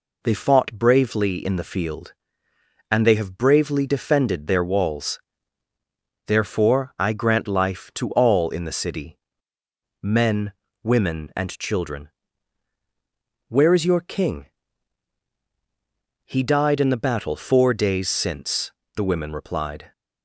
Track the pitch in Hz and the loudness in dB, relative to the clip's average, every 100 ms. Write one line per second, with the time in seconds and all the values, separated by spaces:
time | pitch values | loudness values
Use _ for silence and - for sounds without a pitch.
0 | _ _ - 107 - 135 - 104 117 135 | _ _ -2 -2 4 2 2 0 4 4
1 | 123 110 101 92 95 90 82 95 82 76 | 2 0 -2 -2 -2 -4 -2 -4 -4 -6
2 | - _ _ _ _ _ _ _ _ 110 | -12 _ _ _ _ _ _ _ _ 2
3 | 110 107 98 92 127 147 143 143 135 139 | 4 4 0 0 4 4 4 -2 0 -4
4 | - 143 131 85 76 92 87 98 87 73 | 0 0 2 -2 0 0 2 0 0 -2
5 | - - _ _ _ _ _ _ _ _ | -8 -10 _ _ _ _ _ _ _ _
6 | _ _ - 107 104 - 107 131 131 - | _ _ -2 0 0 0 2 2 -2 -4
7 | 98 107 117 110 - 98 95 92 - - | -4 0 0 0 0 0 0 -4 -12 -8
8 | 117 - 123 98 82 85 82 - 90 78 | -2 2 4 4 0 -4 -6 -6 -6 -8
9 | 76 _ _ _ _ _ _ _ _ _ | -12 _ _ _ _ _ _ _ _ _
10 | 101 110 117 104 104 _ _ _ 107 120 | 0 2 2 0 -4 _ _ _ 0 2
11 | 92 80 76 - 95 - - 101 78 71 | 2 -4 -8 -8 -8 -8 -4 -4 -4 -10
12 | 76 _ _ _ _ _ _ _ _ _ | -12 _ _ _ _ _ _ _ _ _
13 | _ _ _ _ _ 120 160 180 170 175 | _ _ _ _ _ 2 4 4 2 0
14 | 175 - 175 76 69 _ _ _ _ _ | -2 -4 -2 -4 -12 _ _ _ _ _
15 | _ _ _ _ _ _ _ _ _ _ | _ _ _ _ _ _ _ _ _ _
16 | _ _ _ 131 127 147 147 147 139 123 | _ _ _ -4 0 0 2 2 0 0
17 | 135 117 - 76 - 131 127 113 101 95 | -2 -2 -4 -8 2 4 4 2 0 0
18 | 92 - 95 73 69 - - _ _ - | -2 -4 -4 -6 -6 -8 -8 _ _ -4
19 | 95 85 76 76 - 82 76 76 - _ | -2 -2 -4 -8 -6 -6 -6 -10 -18 _
20 | _ _ | _ _